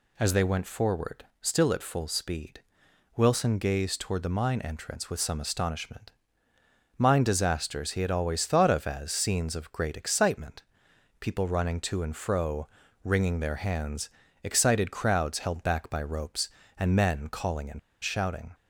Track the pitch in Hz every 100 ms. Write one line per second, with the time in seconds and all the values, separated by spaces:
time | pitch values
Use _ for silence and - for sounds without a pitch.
0 | _ - 107 95 92 92 90 - 113 87
1 | - - - _ - - 156 90 - 90
2 | 78 - - 82 76 - _ _ _ _
3 | _ - 117 123 120 104 98 98 95 -
4 | - 92 87 95 123 127 78 78 - 78
5 | - 87 - 78 73 - 85 78 - -
6 | - _ _ _ _ _ _ _ _ -
7 | 123 139 113 90 92 80 - 73 76 92
8 | 92 90 85 82 - 156 180 80 78 69
9 | 71 - - 92 82 82 80 - 80 -
10 | - - 208 - 76 - _ _ _ _
11 | _ _ - 98 92 87 87 85 - 95
12 | 80 76 - 95 82 73 73 _ _ _
13 | 92 95 92 85 76 76 101 82 76 73
14 | - _ _ _ 87 - 127 110 92 -
15 | 117 95 78 - 98 82 90 80 - 78
16 | 73 78 76 - - - - - 95 95
17 | 98 73 76 - 95 78 71 78 _ _
18 | - 107 95 80 80 -